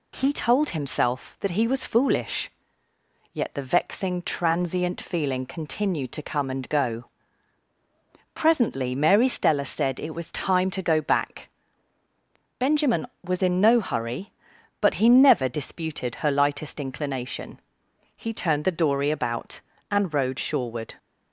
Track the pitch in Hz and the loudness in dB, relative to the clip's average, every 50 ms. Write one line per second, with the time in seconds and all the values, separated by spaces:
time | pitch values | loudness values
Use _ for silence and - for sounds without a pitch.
0 | _ _ - - 262 277 285 - - - 247 277 302 - - 160 143 139 - - | _ _ -6 0 0 0 0 0 2 2 4 4 2 0 -2 -4 -4 -2 0 0
1 | 131 120 127 - - - - _ - 190 175 190 226 226 262 262 - - - 233 | 0 0 0 -4 -10 -20 -10 _ -4 -2 0 0 0 2 0 -2 -2 2 2 2
2 | 277 269 156 123 117 - - - - - _ _ _ _ _ _ _ _ _ _ | 2 4 0 0 -2 -4 -8 -8 -8 -10 _ _ _ _ _ _ _ _ _ _
3 | _ _ _ _ _ _ _ 156 139 - _ 143 135 127 - 175 - - - - | _ _ _ _ _ _ _ -6 -6 -4 _ -6 -2 2 2 2 2 0 -6 -4
4 | 196 185 180 175 - - - - 180 165 165 175 180 165 175 180 180 175 170 - | -2 -2 -2 -2 -4 -6 -6 0 0 0 2 0 0 -2 0 0 -2 -2 -2 -6
5 | - - - 170 151 139 131 127 131 - - 170 156 - - - 208 196 180 151 | -6 -4 -2 -2 0 0 -2 -2 -4 -6 -6 -8 -8 -8 -4 -2 0 0 0 -2
6 | 131 127 - - - - - 151 139 131 131 135 127 - 156 147 131 120 113 117 | -4 -4 -6 -8 -8 -4 -2 -2 -2 0 -4 -4 -4 0 0 0 0 0 -2 -6
7 | 117 _ _ _ _ _ _ _ _ _ _ _ _ _ _ _ _ _ _ _ | -10 _ _ _ _ _ _ _ _ _ _ _ _ _ _ _ _ _ _ _
8 | _ _ _ - _ _ _ - - 311 320 - 233 147 - 135 131 127 127 135 | _ _ _ -20 _ _ _ 0 2 2 4 4 0 0 0 -4 -4 -2 0 2
9 | 147 160 190 214 247 262 - - - 175 151 139 139 - - - 147 135 127 - | 4 4 4 4 4 2 0 2 2 2 2 2 -2 -4 -2 0 0 0 0 -2
10 | - 165 156 170 170 - - - - - 185 180 185 190 - 196 180 - 160 156 | -6 -6 -4 -6 -6 -6 -6 -6 0 2 2 2 2 0 -2 -2 0 2 2 2
11 | 151 - 131 120 - _ _ - - _ _ _ _ _ _ _ _ _ _ _ | 2 2 0 0 0 _ _ -20 -20 _ _ _ _ _ _ _ _ _ _ _
12 | _ _ _ _ _ _ _ _ _ _ _ _ 247 285 311 294 311 269 202 160 | _ _ _ _ _ _ _ _ _ _ _ _ 0 0 2 2 2 2 2 0
13 | 156 - _ _ - 185 185 175 190 180 180 180 196 220 240 240 190 - - 117 | -2 -8 _ _ -4 -4 -2 0 2 2 2 4 4 4 4 4 0 -2 -4 -4
14 | 113 117 120 156 202 _ _ _ _ _ - - _ _ _ _ - 190 - 165 | -2 -4 -6 -6 -8 _ _ _ _ _ -20 -20 _ _ _ _ 0 0 2 4
15 | 208 233 240 254 269 285 - - 131 127 - 151 - - - - 165 160 143 - | 4 6 8 8 8 8 6 6 2 -2 0 -2 -4 -4 -6 -4 -6 -4 -4 -4
16 | 127 123 - - - 147 139 143 143 147 143 - 156 - - - 139 135 131 - | -4 -4 -4 0 0 0 2 4 2 2 0 -4 -8 -8 -6 -6 -6 -6 -4 -4
17 | 151 139 139 127 123 - - - 113 127 131 - _ _ _ _ _ _ _ _ | -4 -4 -4 -4 -6 -6 -8 -8 -8 -10 -12 -16 _ _ _ _ _ _ _ _
18 | _ _ _ _ - 226 220 - - 175 151 147 151 190 165 - 170 147 139 139 | _ _ _ _ -6 -6 -6 -2 0 0 0 2 2 -2 0 2 0 2 2 0
19 | 143 147 156 147 131 117 117 120 - - - - _ _ _ _ _ _ 202 202 | 0 0 0 -2 -2 -2 -2 -4 -6 -10 -14 -14 _ _ _ _ _ _ 0 0
20 | 202 165 147 143 131 127 131 - - - - 139 123 120 110 117 113 - - - | 0 2 0 0 0 0 -2 -4 -4 -2 -2 -2 -2 -2 -4 -6 -8 -8 -12 -20
21 | _ _ _ _ _ _ | _ _ _ _ _ _